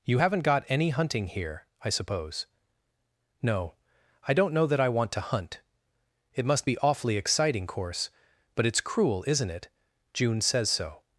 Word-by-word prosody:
"You 125 0 +2
haven't 180 +1 +3
got 145 -3 +3
any 155 +5 +2
hunting 135 - -1
here, 85 -5 -7 0.2
I - - -3
suppose?" 80 +1 -3 1.0
"No; 100 -8 -1 0.5
I - - +4
don't 190 -3 +3
know 160 0 +4
that 145 -2 +2
I 130 - +5
want 115 -2 0
to - - -2
hunt. - - -5 0.7
It 130 - -1
must 140 -1 +2
be 125 -3 +1
awfully 130 -6 +2
exciting, 110 -1 +2
course; 90 -1 -4 0.4
but 115 - +2
it's 115 - +3
cruel, 90 - 0
isn't 140 - +1
it? 85 - -11 0.4
June 115 -3 +1
says 110 0 +3
so." - - -1
125 Hz, 165 wpm, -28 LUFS, 100-145 Hz, 1.0 s, I